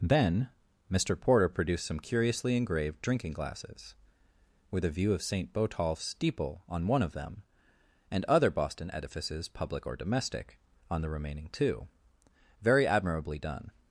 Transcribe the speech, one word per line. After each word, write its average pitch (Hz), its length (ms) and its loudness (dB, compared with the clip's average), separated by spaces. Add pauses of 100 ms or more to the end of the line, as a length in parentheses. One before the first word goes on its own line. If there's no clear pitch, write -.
Then, 104 480 4 (400)
Mister 92 260 2
Porter 107 320 6
produced 82 380 0
some 80 140 -4
curiously 117 580 0
engraved 80 440 -2
drinking 120 320 -2
glasses, - 600 -10 (760)
with 92 120 0
a 87 60 2
view 90 240 2
of 90 80 0
Saint - 320 -4
Botolph's 90 520 0
steeple 82 640 -4
on 85 200 -2
one 127 160 4
of 76 100 -2
them, 78 300 -10 (680)
and 95 160 0
other 143 240 6
Boston 80 440 -2
edifices, 76 540 -6
public - 380 -6
or 62 100 -4
domestic, - 640 -4 (320)
on 82 120 0
the 80 80 -2
remaining 76 420 -6
two, 104 360 0 (760)
very 131 260 4
admirably 80 500 0
done. 76 340 -8 (180)